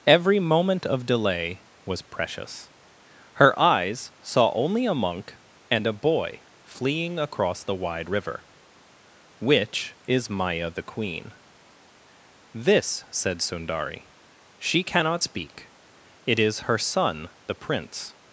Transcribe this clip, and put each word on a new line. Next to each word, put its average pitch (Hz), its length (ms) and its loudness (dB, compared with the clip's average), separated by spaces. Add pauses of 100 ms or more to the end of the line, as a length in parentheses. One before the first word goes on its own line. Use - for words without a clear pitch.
Every 175 320 6
moment 175 460 2
of 127 200 -2
delay 92 560 0 (240)
was 92 160 -4
precious. - 680 -8 (640)
Her - 240 6
eyes 117 540 2 (100)
saw 117 320 4
only 202 320 0
a 202 100 0
monk 92 400 -4 (340)
and 107 160 0
a 113 80 0
boy 120 480 -2 (220)
fleeing 165 560 -4
across 101 440 -2
the 98 120 -4
wide 85 340 -6
river. 90 380 -4 (960)
"Which 113 560 0 (100)
is 127 240 0
Maya 87 400 -2
the 87 120 -8
Queen?" - 520 -8 (1200)
"This," 135 560 2
said 90 300 -2
Sundari. 82 680 -6 (500)
"She - 260 0
cannot 170 400 0
speak. - 480 -10 (560)
It 113 140 4
is 107 220 2
her 113 160 0
son 85 520 -2 (160)
the 95 80 -6
Prince." - 640 -6 (160)